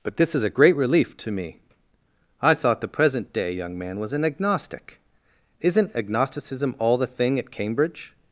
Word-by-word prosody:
"But - - -7
this 165 0 +3
is 145 -6 0
a 105 - +1
great 140 - +6
relief 140 +4 +2
to 110 - -7
me. 90 -5 -7 0.8
I - - +7
thought - - 0
the - - -4
present - - 0
day 90 - -2
young 90 0 -7
man 90 +2 -8
was 110 +5 -6
an 145 +1 -1
agnostic! 190 +5 -3 0.6
Isn't 185 +2 +2
agnosticism 130 +4 -3
all 115 +2 +3
the 130 0 -1
thing 125 +1 0
at - - -9
Cambridge?" 145 +10 -3
125 Hz, 180 wpm, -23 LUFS, 105-150 Hz, 0.8 s, I